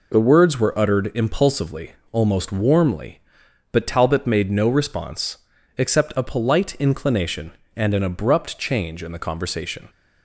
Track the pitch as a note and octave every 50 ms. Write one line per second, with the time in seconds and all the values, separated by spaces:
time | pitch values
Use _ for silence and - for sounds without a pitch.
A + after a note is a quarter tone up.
0 | _ _ - A2 A2+ A#2+ D3 E3+ F3 F3 C#3+ A#2+ A2+ G#2 - G#2+ G#2+ G2+ G2+ G2+
1 | G2 G#2 - A#2+ A2+ A2 - - C#3 C#3+ - - F2+ E2 E2 D#2 E2 - - _
2 | _ _ - A2+ A2 G#2 G2 F#2+ - - G2 F#2+ G2+ B2+ D#3 E3+ E3+ C#3+ F#2 D2
3 | B1 - - _ _ _ _ _ _ _ _ _ _ _ - A#2+ - - - C3
4 | B2 B2+ C#3+ C3+ - A#2+ A2 G#2 G2+ F#2+ G2+ G2+ G#2+ A#2 B2+ D3 C#3+ - - E2+
5 | E2 C2+ D#2 - - - - _ _ _ _ _ _ _ _ - B2+ - - D#3
6 | D3 - - C3+ A#2+ - - B2 A2+ A#2+ D3 F3 G3 - - - C#3+ C#3 C3 -
7 | - C#3 B2 G2+ F2 E2 - D#2 D#2 E2 - _ _ _ _ - A2 G#2 G2+ G2
8 | G2 F2+ F2+ - G#2 A#2 D3 E3+ - - - - - - C#3 A2 F2 E2 D#2+ F2
9 | E2 E2 E2+ E2 - E2+ D#2+ E2 F2+ F2 - E2+ D#2 - - - - - _ _
10 | _ _ _ _